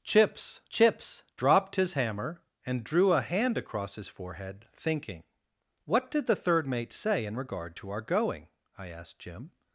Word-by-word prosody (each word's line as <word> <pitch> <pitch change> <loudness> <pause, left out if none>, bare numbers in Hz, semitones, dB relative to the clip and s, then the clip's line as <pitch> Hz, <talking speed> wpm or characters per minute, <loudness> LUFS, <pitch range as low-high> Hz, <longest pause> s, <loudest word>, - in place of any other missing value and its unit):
Chips 215 0 +3
chips 230 0 +3
dropped 195 0 +4
his 185 -2 +2
hammer 125 +5 -2 0.2
and 125 -3 -3
drew 180 +4 +4
a 160 - +5
hand 220 - 0
across 100 -1 -5
his 105 - -7
forehead, 95 +4 -11
thinking. 140 - -4 0.6
"What 250 +4 +2
did 300 +1 -1
the - - +4
third 165 -5 +2
mate 120 -2 -3
say 210 - 0
in 105 - -6
regard 90 -10 -7
to 100 - -11
our 105 +2 -5
going?" - - -1 0.3
I 95 -2 -11
asked 85 0 -11
Jim. 100 - -13
125 Hz, 165 wpm, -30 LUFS, -, 0.6 s, a